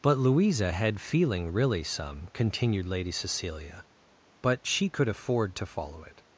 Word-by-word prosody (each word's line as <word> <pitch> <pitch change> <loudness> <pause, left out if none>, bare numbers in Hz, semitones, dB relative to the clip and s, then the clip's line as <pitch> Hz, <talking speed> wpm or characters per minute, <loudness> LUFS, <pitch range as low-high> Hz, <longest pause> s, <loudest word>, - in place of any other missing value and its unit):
"But 145 0 +6
Louisa 130 - +4
had 105 +3 0
feeling 100 - 0
really 115 -3 +2
some," 70 +4 -6
continued 110 -4 0
Lady 90 -1 -4
Cecilia; 85 -1 -5 0.6
"but 125 0 +1
she 195 0 +2
could 145 -8 +1
afford 110 -2 -1
to - - -4
follow - - -9
it. - - -21
110 Hz, 150 wpm, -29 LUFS, 90-130 Hz, 0.6 s, But